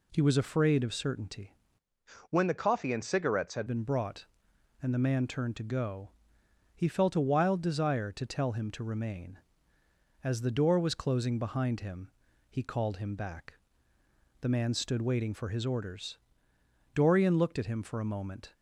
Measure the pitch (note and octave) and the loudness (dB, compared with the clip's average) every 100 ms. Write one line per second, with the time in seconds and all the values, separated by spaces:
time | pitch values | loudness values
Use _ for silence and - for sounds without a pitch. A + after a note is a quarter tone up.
0 | _ - C#3+ C3+ - D#3+ D#3 C#3+ D3+ - | _ 4 4 4 2 2 4 4 2 -2
1 | C#3+ A#2 G2+ - G2 _ _ _ _ _ | -4 -4 -8 -10 -16 _ _ _ _ _
2 | _ - - E3 F#3 D#3 G3+ A#3 C3 A#2 | _ -20 -2 2 2 2 0 2 0 -2
3 | - F#3+ D#3 G2+ F2 A#2+ G#2+ A#2 A2+ C3+ | 0 0 2 0 0 -6 -4 -4 0 -2
4 | G2+ - - _ _ _ _ _ C3 B2 | -2 -8 -20 _ _ _ _ _ -2 2
5 | C3 C3+ B2 - A#2+ A2 A2 B2+ A2+ G2 | 2 2 0 -2 -4 -6 -4 -2 -4 -6
6 | G2 _ _ _ _ _ _ _ E3+ - | -12 _ _ _ _ _ _ _ -2 2
7 | F#3+ F3 C3+ C#3+ F3+ F#3+ E3+ D3 D#3 C3 | 2 2 2 4 4 2 0 0 2 0
8 | G#2 - B2+ - C3+ A2+ A2 - A2+ A2 | -2 -6 -6 -2 -2 -2 -4 -6 -4 -2
9 | A2+ F#2+ F2 F#2+ _ _ _ _ _ _ | -4 -6 -12 -16 _ _ _ _ _ _
10 | _ _ C3 A#2+ B2 A#2 D#3 F3+ E3 - | _ _ -4 0 0 2 4 4 2 -2
11 | - B2+ B2 A#2 A2+ C3 B2+ A2+ G#2 F2+ | 0 0 0 -2 -2 -2 0 -2 -4 -8
12 | F#2+ _ _ _ _ - - B2+ A2 F#2 | -12 _ _ _ _ -6 -4 -2 -2 -2
13 | G#2 G2+ G2 E2 - _ _ _ _ _ | -6 -4 -6 -8 -16 _ _ _ _ _
14 | _ _ _ _ B2+ B2 A#2 A#2+ - B2 | _ _ _ _ 0 2 2 -2 -2 0
15 | A#2 B2 A2 G#2 A2 A#2 B2 B2 G2+ F#2 | 2 0 0 -4 -4 -2 -2 -2 -4 -10
16 | - - _ _ _ _ _ _ _ - | -12 -14 _ _ _ _ _ _ _ 4
17 | D3+ F#3 F#3+ E3+ E3 - G#2+ A2+ G#2 A#2 | 6 6 6 4 2 0 -4 -4 -4 -4
18 | G#2+ G2+ G2 G2 - _ | -4 -4 -6 -10 -16 _